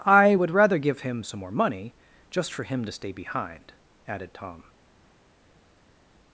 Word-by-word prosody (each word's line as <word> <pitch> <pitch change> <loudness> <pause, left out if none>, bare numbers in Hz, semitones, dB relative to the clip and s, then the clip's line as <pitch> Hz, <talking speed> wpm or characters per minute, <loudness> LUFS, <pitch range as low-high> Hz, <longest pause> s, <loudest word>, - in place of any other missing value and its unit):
"I 200 +1 +9
would 180 -3 +2
rather 200 -1 +6
give 145 -2 -2
him 120 -4 -6
some 100 0 -10
more 95 0 -12
money 105 +5 -2 0.4
just 180 -1 -3
for - - -6
him 130 -4 -5
to 105 - -9
stay 100 - -10
behind," - - -9 0.3
added - - -10
Tom. - - -15
140 Hz, 150 wpm, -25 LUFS, -, 0.4 s, I